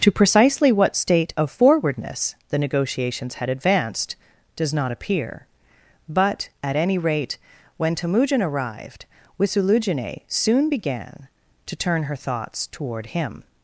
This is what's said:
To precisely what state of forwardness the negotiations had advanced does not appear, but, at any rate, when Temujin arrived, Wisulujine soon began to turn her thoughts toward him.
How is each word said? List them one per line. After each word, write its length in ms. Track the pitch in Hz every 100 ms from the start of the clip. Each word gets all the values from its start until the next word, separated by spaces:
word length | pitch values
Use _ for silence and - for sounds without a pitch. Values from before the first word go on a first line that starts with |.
To 100 | 202
precisely 600 | - 196 214 262 - 285
what 240 | 202 190
state 360 | - - 170 160 -
of 140 | 151
forwardness 840 | - 254 311 175 131 - - - - _
the 60 | 147
negotiations 760 | 143 139 135 - 123 - 127 -
had 140 | 123
advanced 680 | 131 180 190 113 - - - _ _ _ -
does 180 | 156
not 180 | 151 127
appear, 560 | 120 - 185 117 - - _ _ _ _ _ -
but, 400 | 156 202 - - _
at 140 | 139 143
any 200 | 180 185
rate, 400 | 165 151 127 - _ - _ -
when 200 | 160 165
Temujin 460 | 170 202 277 262
arrived, 600 | 175 143 123 107 - - - _ _ -
Wisulujine 840 | 202 208 190 226 214 147 101 - _
soon 400 | - - 247 302
began 640 | 277 147 123 87 - 135 _ _ _
to 100 | -
turn 280 | 165 180 165
her 120 | 143
thoughts 520 | 143 - 123 - - -
toward 400 | - 139 113
him. 400 | 110 175 135 76 - _